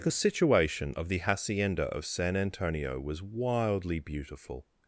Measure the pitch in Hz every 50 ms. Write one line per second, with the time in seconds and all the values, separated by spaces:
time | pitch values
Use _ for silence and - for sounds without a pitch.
0 | - 170 - - - 214 - - 185 151 120 95 82 78 - - - 71 - -
1 | 85 87 95 87 - 104 101 - - - 104 98 101 98 92 82 73 - - -
2 | - - - - 87 90 92 98 98 98 - - 95 85 80 78 71 65 65 65
3 | 69 73 78 82 98 101 110 117 123 123 120 120 113 107 101 98 90 90 85 82
4 | 76 - 76 73 71 - 71 - - - 67 64 - _ _ _ _